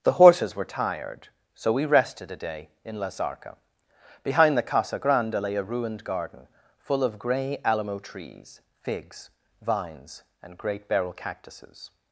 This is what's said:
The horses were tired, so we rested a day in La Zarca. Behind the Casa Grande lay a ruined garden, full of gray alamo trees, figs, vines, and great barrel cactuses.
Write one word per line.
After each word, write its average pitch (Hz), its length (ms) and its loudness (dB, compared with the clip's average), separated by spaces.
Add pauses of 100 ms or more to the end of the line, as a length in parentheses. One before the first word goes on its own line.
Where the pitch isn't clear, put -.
The 127 140 2
horses 170 380 10
were 95 180 -6
tired, 80 540 -6 (260)
so - 180 -2
we 135 140 0
rested 135 460 4
a 92 40 -8
day 80 360 -10 (120)
in 110 160 -10
La 98 100 -4
Zarca. - 480 -8 (680)
Behind 151 340 4
the 117 60 0
Casa - 340 -2
Grande 113 420 0
lay 101 180 -2
a 101 80 -2
ruined 110 420 -6
garden, 82 420 -8 (300)
full 139 260 -2
of 107 160 -2
gray 135 460 -4
alamo 104 340 0
trees, 64 640 -14 (180)
figs, - 520 -10 (280)
vines, 87 600 -6 (180)
and 87 180 -18
great 101 300 -6
barrel 92 260 0
cactuses. - 760 -14 (220)